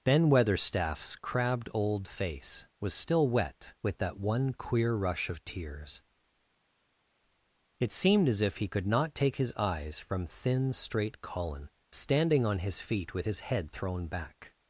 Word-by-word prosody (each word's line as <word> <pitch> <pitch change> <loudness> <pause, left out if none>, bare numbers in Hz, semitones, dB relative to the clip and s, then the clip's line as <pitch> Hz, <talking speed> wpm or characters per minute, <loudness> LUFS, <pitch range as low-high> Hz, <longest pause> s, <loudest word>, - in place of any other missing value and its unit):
Ben 150 +4 +6
Weatherstaff's 115 -8 +3
crabbed 125 -1 -2
old 105 -2 -1
face 85 -10 -4
was - - +1
still 165 -3 +6
wet 120 - -2
with - - -3
that - - -3
one 110 +7 0
queer 115 -1 0
rush 95 -4 -1
of 85 -3 -8
tears. 75 -4 -7 1.8
It 125 -4 0
seemed 190 - +6
as 105 -4 +2
if 100 -2 0
he 105 - -3
could 100 +1 -3
not 120 +9 +1
take 140 -2 +1
his 130 -3 -1
eyes 85 -7 -2
from 90 -2 -5
thin 130 +8 -1
straight 110 -4 -2
Colin 75 -5 -7 0.2
standing 150 -2 +4
on 105 -3 0
his 95 0 +3
feet 95 -5 -4
with 90 - -3
his 105 -1 0
head 80 -6 -3
thrown 90 -3 -5
back. 80 -4 -10
105 Hz, 155 wpm, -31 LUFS, 90-125 Hz, 1.8 s, Ben